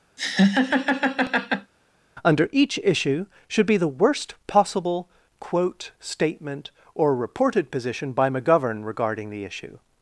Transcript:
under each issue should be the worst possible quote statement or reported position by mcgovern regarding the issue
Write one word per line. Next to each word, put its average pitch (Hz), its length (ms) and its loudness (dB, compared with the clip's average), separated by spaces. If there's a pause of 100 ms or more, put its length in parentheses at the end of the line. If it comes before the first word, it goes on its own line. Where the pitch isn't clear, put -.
(2250)
under 151 280 4
each - 300 0
issue 165 440 0 (200)
should 208 220 2
be 214 100 4
the 170 100 2
worst 143 460 0 (140)
possible 180 600 0 (300)
quote - 640 -4
statement 147 720 -6 (240)
or 147 180 4
reported 175 560 0
position 127 420 -4
by 135 160 2
mcgovern 127 560 2
regarding 107 460 -4
the 104 140 -8
issue - 340 -14 (240)